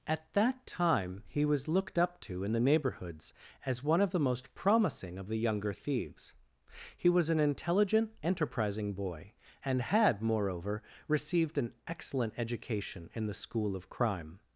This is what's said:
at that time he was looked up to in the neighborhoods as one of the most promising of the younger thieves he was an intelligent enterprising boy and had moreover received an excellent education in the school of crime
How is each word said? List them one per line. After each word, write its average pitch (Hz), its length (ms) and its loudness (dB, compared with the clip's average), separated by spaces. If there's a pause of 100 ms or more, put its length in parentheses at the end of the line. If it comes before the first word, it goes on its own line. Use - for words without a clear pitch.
at - 260 -4
that 233 320 0
time 104 600 0
he 147 180 0
was 143 220 0
looked 180 320 0
up 175 220 0
to 92 220 -4
in 101 80 0
the 113 80 2
neighborhoods 117 760 0 (320)
as 127 180 -2
one 160 180 4
of 190 100 2
the 185 80 0
most 127 360 0
promising 180 640 0
of 95 100 -6
the 110 100 -2
younger 107 360 0
thieves 104 600 -4 (640)
he 175 120 4
was 170 200 2
an 160 100 2
intelligent 190 720 2 (120)
enterprising 107 680 0
boy 92 400 -6 (320)
and 131 160 0
had 147 400 2
moreover 104 600 0 (260)
received 156 500 0
an 120 160 -2 (140)
excellent 127 500 -4
education 113 760 -4
in 110 140 -2
the 104 60 -4
school 104 420 -2
of 92 140 -8
crime 92 500 -4 (160)